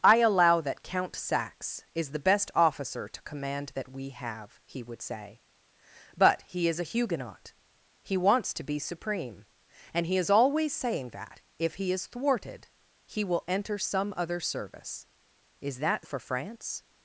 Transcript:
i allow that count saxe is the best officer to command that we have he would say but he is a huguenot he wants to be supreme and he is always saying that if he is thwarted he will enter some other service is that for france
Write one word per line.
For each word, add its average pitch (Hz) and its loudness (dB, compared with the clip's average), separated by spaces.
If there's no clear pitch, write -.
i 214 8
allow 180 6
that 143 -4
count 185 -4
saxe - -6
is 151 -4
the 147 -4
best 196 2
officer 139 2
to - -14
command 143 -6
that 135 -6
we 135 -8
have 113 -10
he - -8
would 117 -10
say 107 -10
but 165 4
he 175 -2
is 160 0
a 170 -4
huguenot 165 -4
he 190 -2
wants 196 4
to - -8
be 147 -2
supreme 147 -6
and 170 0
he 185 2
is 185 2
always 277 4
saying 165 -2
that - -14
if 165 0
he 185 -2
is 185 -2
thwarted 247 -2
he - -2
will 180 0
enter 202 -2
some 202 -2
other 175 -2
service - -8
is 139 -6
that 160 -2
for - -6
france 156 -8